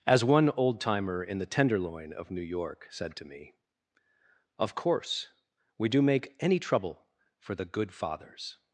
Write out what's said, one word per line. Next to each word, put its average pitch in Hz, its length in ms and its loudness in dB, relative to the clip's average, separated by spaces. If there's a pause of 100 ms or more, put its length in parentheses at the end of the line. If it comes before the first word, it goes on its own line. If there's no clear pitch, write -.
As 123 160 6
one 147 340 6
old 127 240 2
timer 98 420 -2
in 98 140 -6
the 95 80 -2
"Tenderloin" 90 640 0
of 87 200 -12
New 90 100 -6
York 85 480 -6
said 82 280 -10
to 73 80 -14
me, 71 300 -18 (1000)
"Of 101 160 0
course, - 540 -2 (500)
we 110 120 0
do 139 120 4
make 139 380 2
any 180 180 2
trouble 95 480 -4 (320)
for - 160 -10
the 95 120 -6
good 95 280 -6
fathers." - 640 -8 (140)